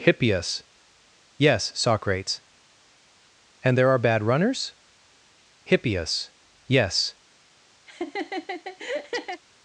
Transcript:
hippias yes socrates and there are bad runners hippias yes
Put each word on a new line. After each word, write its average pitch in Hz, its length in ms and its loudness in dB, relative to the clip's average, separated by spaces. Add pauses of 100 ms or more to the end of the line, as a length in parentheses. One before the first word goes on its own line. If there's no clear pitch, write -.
hippias - 600 2 (720)
yes 135 380 2
socrates 104 680 -2 (1200)
and 127 140 4
there 127 120 4
are 131 100 4
bad 113 240 2
runners 156 500 0 (920)
hippias - 680 -2 (360)
yes 120 500 0 (2500)